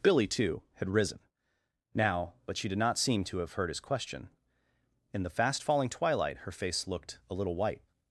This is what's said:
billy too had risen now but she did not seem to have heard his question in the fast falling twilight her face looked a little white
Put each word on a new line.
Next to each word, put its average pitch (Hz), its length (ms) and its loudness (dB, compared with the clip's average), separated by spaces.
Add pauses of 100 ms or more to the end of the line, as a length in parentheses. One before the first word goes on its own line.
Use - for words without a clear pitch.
billy 147 240 6
too 92 360 0 (120)
had 95 140 -4
risen 101 300 2 (720)
now 87 400 0 (120)
but 98 120 -6
she - 100 -4
did 95 100 0
not 113 200 2
seem 113 280 2
to 92 140 -4
have 85 140 -4
heard 90 160 -2
his 73 100 -6
question - 500 -6 (840)
in 98 100 -2
the 87 60 -2
fast 123 340 2
falling 143 260 2
twilight 101 500 0
her - 120 -10
face - 360 -4
looked - 320 -6 (100)
a 95 40 -6
little 92 220 -2
white 95 260 -2 (300)